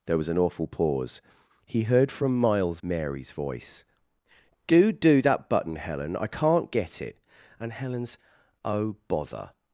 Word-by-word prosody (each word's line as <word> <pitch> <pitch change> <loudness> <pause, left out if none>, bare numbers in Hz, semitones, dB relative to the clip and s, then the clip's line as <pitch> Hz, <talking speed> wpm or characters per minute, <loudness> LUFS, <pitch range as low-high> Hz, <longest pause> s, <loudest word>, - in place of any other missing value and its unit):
There 85 - +1
was 80 +1 -3
an 85 - -1
awful 85 -2 +1
pause; 70 -6 -2 0.4
he 115 - -1
heard 125 +4 +4
from 135 -3 0
miles 100 -8 +2
Mary's 75 -7 -5
voice: 70 -4 -7 0.8
"Do 180 +7 +7
do 155 -7 +6
that 140 -1 +2
button, 80 -1 0
Helen, 75 +2 -6
I 110 - -3
can't 160 +7 +2
get - - -3
it!" - - -10 0.4
and 115 +1 -8
Helen's 125 -1 -6 0.5
"Oh, 105 0 -2
bother!" 75 -3 -5
105 Hz, 150 wpm, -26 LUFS, 80-125 Hz, 0.8 s, Do